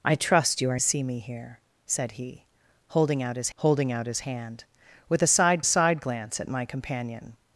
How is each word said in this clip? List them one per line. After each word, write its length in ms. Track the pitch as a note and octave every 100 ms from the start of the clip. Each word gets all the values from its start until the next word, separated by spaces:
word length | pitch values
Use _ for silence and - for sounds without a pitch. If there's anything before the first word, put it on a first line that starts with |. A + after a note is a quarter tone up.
"I 120 | -
trust 460 | D#3 - E3+ C#3 -
you 80 | C3
are 100 | B2+
see 220 | - D3
me 160 | C3 B2
here," 400 | A2 A#2+ A#2+ A#2 _ _ -
said 260 | - A#2+
he, 320 | - B2+ - _ _ _ _ _
holding 340 | E3 D3+ C#3+
out 140 | B2 B2
his 120 | A#2+ -
holding 360 | D#3 C#3+ C3+
out 140 | A#2 A#2
his 120 | A2+
hand, 460 | C#3 B2 A2+ A2+ - _ _ - _
with 160 | E3
a 40 | D#3+
side 360 | - F3+ F3
side 380 | - F#3 E3 D#3+
glance 400 | C3+ A#2 A2 -
at 80 | -
my 160 | C3
companion. 720 | B2 C3+ - B2+ A#2+ A2+ A#2 A2+ _